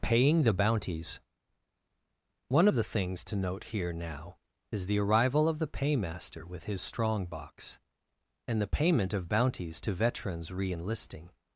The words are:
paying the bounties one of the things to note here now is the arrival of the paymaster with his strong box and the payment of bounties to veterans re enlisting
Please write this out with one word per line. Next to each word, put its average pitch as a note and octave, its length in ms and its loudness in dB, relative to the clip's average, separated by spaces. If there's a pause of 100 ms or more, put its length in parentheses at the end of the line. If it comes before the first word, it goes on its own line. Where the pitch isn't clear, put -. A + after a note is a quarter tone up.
paying C#3 420 4
the A#2 100 6
bounties G2 680 0 (1300)
one D#3+ 180 6
of G3+ 80 6
the A#2 120 2
things F#2 400 -2
to - 100 -4
note F#2+ 300 -2
here F2 280 -2
now E2 440 -8 (340)
is F#2+ 160 -2
the G2+ 120 2
arrival A#2+ 480 4
of D#3 120 -2
the D#3 80 -2
paymaster E2+ 800 -2
with F2 180 -8
his G2+ 160 -2
strong A2 460 -2
box - 520 -10 (680)
and A2+ 140 0
the G2+ 60 2
payment C#3+ 460 2
of F2+ 160 -2
bounties G#2 520 0
to G#2 120 -2
veterans F2+ 580 -2
re F#2 220 -2
enlisting F2 600 -6 (220)